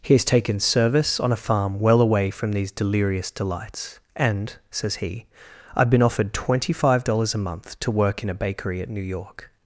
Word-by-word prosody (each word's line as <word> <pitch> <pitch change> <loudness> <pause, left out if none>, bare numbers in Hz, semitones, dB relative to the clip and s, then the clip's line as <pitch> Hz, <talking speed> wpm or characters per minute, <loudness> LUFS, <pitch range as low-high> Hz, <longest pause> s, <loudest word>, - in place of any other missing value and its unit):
He 140 - +6
has 130 - +3
taken 115 -4 +2
service 120 +8 +3
on 125 - +1
a 115 - +1
farm 100 -1 -1
well 115 +2 +6
away 105 -4 +3
from 110 -1 -4
these 100 -1 -3
delirious 100 -2 -1
delights, 95 -4 -7 0.2
and, 105 -1 -1 0.2
says - - -3
he, - - -8 0.5
'I've 130 -2 +3
been 125 -2 +6
offered 110 -4 +1
twenty 125 +9 -1
five 130 -5 +3
dollars 110 -2 0
a 105 - -2
month 90 +1 -9
to 120 - -1
work 105 0 0
in 105 - -3
a 90 - -5
bakery 95 -2 -5
at - - -9
New 105 -3 -7
York. 95 -1 -10
105 Hz, 200 wpm, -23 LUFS, 100-120 Hz, 0.5 s, He